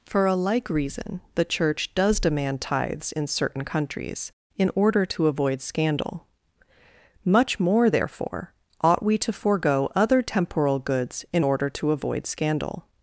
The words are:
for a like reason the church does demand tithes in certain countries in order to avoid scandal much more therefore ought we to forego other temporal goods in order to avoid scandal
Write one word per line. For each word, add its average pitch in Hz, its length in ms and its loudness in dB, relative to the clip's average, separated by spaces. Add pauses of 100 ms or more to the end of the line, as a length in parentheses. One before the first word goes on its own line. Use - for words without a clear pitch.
for 196 200 2
a 190 100 2
like 196 340 -2
reason 151 520 -4 (140)
the 170 100 2
church - 500 -2
does 202 240 2
demand 139 420 0
tithes 139 500 -4
in 151 160 -2
certain - 360 -4
countries - 680 -6 (260)
in 190 180 2
order 208 300 4
to 165 220 0
avoid 139 340 0
scandal - 640 -2 (960)
much 214 360 2
more 214 300 4
therefore - 640 -4 (280)
ought 170 220 4
we 214 140 2
to 214 140 -2
forego 160 640 2
other 233 260 4
temporal 151 580 0
goods 127 520 -4
in 170 140 2
order 139 260 0
to 147 220 -2
avoid 123 360 -2
scandal - 580 -4 (180)